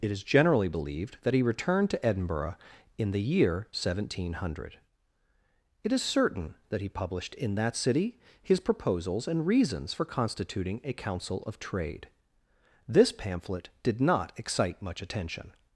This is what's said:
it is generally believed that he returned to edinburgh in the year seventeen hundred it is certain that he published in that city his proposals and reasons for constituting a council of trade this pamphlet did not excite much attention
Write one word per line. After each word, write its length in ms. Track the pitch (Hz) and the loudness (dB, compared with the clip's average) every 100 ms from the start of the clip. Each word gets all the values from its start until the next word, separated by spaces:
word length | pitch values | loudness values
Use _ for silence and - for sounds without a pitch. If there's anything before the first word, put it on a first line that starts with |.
it 100 | 107 | -2
is 120 | 98 | -4
generally 440 | - 135 170 139 95 | 4 6 6 4 2
believed 500 | 80 73 73 104 - | -2 -4 -6 -6 -4
that 120 | 123 | 0
he 100 | 131 | 2
returned 460 | 120 113 - 190 202 | 2 0 2 2 2
to 120 | - | 2
edinburgh 540 | 117 95 87 78 76 - - - _ - | 0 0 -2 -2 -4 -8 -18 -20 _ -4
in 140 | 107 | -2
the 100 | 101 | 0
year 460 | 107 185 107 87 110 | 0 4 4 2 -6
seventeen 640 | - 95 90 107 - 87 | -4 -4 -2 -4 -6 -6
hundred 460 | 85 90 76 - - _ _ _ _ _ _ _ _ _ _ | -4 -4 -6 -10 -16 _ _ _ _ _ _ _ _ _ _
it 80 | 220 | -2
is 100 | 254 | 0
certain 540 | - 277 254 - 80 - _ | 2 2 2 0 -8 -10 _
that 120 | 104 | -6
he 80 | 98 | -4
published 460 | - 90 90 - | -6 -4 -4 -8
in 180 | - 113 | -6 -2
that 200 | 101 113 | 0 0
city 440 | - 131 131 214 - - _ | 0 0 2 0 -6 -20 _
his 180 | - 185 | 0 2
proposals 680 | - 226 - 90 90 95 - | 2 0 0 0 0 -4 -2
and 180 | 165 | 0
reasons 480 | 160 247 190 85 67 | 4 4 4 0 -6
for 120 | - | -6
constituting 760 | - - 113 - 95 101 90 104 | -4 0 -2 -2 -4 -2 -4 -4
a 100 | 139 | -6
council 500 | 123 110 92 - 95 | -6 -4 -4 -4 -6
of 160 | - - | -6 -10
trade 480 | - 98 78 - - _ _ _ _ _ _ _ - | -6 -4 -4 -8 -16 _ _ _ _ _ _ _ 4
this 240 | 131 254 | 6 6
pamphlet 580 | - 104 90 - 90 - _ | 4 -4 -4 -4 -8 -8 _
did 180 | 127 113 | -2 2
not 320 | 143 147 82 - | 2 2 -2 -10
excite 420 | - - 95 - | -4 0 0 -2
much 220 | 95 85 | -8 -8
attention 500 | - 110 85 - - - _ | -6 -4 -4 -8 -12 -20 _